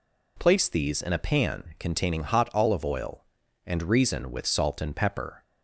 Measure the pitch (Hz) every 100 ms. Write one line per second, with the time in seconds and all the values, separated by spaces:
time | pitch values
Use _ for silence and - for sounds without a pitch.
0 | _ _ _ - 175 190 - - 71 73
1 | - 87 - 147 101 50 - - 87 80
2 | 90 80 78 117 120 107 110 95 73 67
3 | 55 - _ _ _ _ - 85 82 120
4 | 127 65 62 62 - - 76 - 76 73
5 | 101 - 78 - _ _